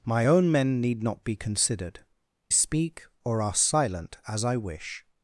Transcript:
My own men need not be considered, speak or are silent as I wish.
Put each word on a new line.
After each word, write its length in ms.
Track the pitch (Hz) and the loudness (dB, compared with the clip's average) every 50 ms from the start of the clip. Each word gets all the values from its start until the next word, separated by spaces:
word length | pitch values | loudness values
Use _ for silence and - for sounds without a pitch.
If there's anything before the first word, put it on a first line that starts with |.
| - | -2
My 240 | 113 113 117 117 | 0 0 2 4
own 260 | 131 165 185 180 170 | 6 6 6 6 4
men 300 | 156 139 131 135 131 123 | 4 2 2 2 0 0
need 220 | 120 120 120 113 | 0 0 -2 0
not 220 | 110 113 104 - _ | -2 -2 -4 -2 _
be 100 | 123 107 | -6 -6
considered, 640 | - - 110 104 - - - 117 - 92 82 - - _ _ _ _ _ _ _ _ _ _ | -4 -4 -4 -2 0 0 -2 -2 -4 -6 -10 -12 -16 _ _ _ _ _ _ _ _ _ _
speak 560 | - - - - 156 156 165 165 _ - - - _ _ _ | 0 0 0 2 0 -2 -2 -2 _ -14 -20 -20 _ _ _
or 180 | 120 113 110 | -2 -2 0
are 120 | 107 104 92 | -2 -2 0
silent 640 | - - - - 151 143 110 92 85 80 - - - _ | 0 0 2 2 2 2 0 -2 -6 -10 -12 -16 -16 _
as 160 | - 107 107 113 | -6 -4 -2 -2
I 120 | 120 127 | -2 -2
wish. 500 | 123 107 92 78 78 - - - - _ _ _ _ | -2 -4 -6 -10 -10 -10 -12 -12 -14 _ _ _ _